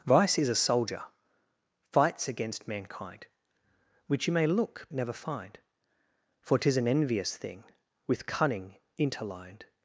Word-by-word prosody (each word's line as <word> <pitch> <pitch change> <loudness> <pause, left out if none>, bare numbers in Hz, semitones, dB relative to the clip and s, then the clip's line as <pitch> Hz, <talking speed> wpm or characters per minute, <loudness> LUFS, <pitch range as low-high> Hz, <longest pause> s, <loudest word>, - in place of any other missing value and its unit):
Vice 190 -4 +6
is 145 -5 +2
a 115 - +1
soldier 120 0 +2 0.9
fights - - +3
against 110 -1 -5
mankind; 105 -3 -10 0.8
Which 140 - 0
you 175 - +1
may 165 -2 +4
look 210 +8 -1
never 125 -3 -3
find: 115 - -9 0.8
For - - +3
'tis 140 -2 +2
an 120 -2 +2
envious 120 -7 +1
thing, - - -11 0.4
with - - -1
cunning 95 0 -1 0.2
interlined. 105 - -4
120 Hz, 130 wpm, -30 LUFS, 105-150 Hz, 0.9 s, Vice